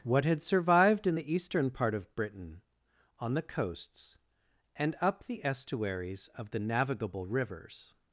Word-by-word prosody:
What 130 Hz, +4 st, +3 dB
had 165 Hz, -1 st, +3 dB
survived 185 Hz, +4 st, +6 dB
in 175 Hz, -3 st, +3 dB
the 160 Hz, -1 st, -4 dB
eastern 175 Hz, -6 st, +1 dB
part 125 Hz, -4 st, 0 dB
of 105 Hz, -4 st, -6 dB
Britain? 95 Hz, -6 st, -7 dB, 0.6 s
On 120 Hz, +2 st, -2 dB
the 160 Hz, -, 0 dB
coasts, 90 Hz, -, -6 dB, 0.6 s
and 150 Hz, +2 st, 0 dB
up 190 Hz, +2 st, +1 dB
the 235 Hz, -, -8 dB
estuaries 100 Hz, -8 st, -3 dB
of 110 Hz, -3 st, -10 dB
the 115 Hz, -, -3 dB
navigable 110 Hz, -5 st, -1 dB
rivers? 110 Hz, -6 st, -5 dB
130 Hz, 150 wpm, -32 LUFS, 105-165 Hz, 0.6 s, survived